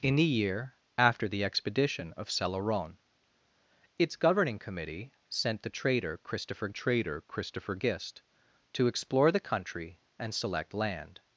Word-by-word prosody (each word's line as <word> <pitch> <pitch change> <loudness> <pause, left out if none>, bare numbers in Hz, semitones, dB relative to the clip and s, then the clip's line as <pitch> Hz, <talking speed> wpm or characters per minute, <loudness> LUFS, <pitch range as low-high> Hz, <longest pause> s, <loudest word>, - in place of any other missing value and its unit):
In 135 -1 +4
the 155 - +7
year 115 - +1 0.2
after 120 -2 +6
the 100 0 -2
expedition 105 - +1
of - - -8
Céloron, 95 -1 -1 1.0
its 170 -2 +3
governing 165 - +4
committee 95 - -8 0.2
sent 110 -3 0
the - - -5
trader 130 -3 0
Christopher 105 - -5
trader 120 +2 0
Christopher - - -6
Gist - - -2 0.5
to 125 - +4
explore 135 +5 +4
the 200 - +3
country 85 - -5 0.2
and - - -5
select - - -2
land. 100 -7 -4
110 Hz, 130 wpm, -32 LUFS, 95-135 Hz, 1.0 s, the